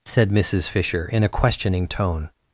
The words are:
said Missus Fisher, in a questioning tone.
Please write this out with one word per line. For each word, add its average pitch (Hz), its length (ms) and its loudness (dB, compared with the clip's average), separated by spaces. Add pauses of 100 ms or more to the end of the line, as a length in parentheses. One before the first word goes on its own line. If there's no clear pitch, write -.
said 107 280 2
Missus 101 360 2
Fisher, 87 460 -2
in 110 120 2
a 104 40 2
questioning 92 580 0
tone. 80 440 -4 (240)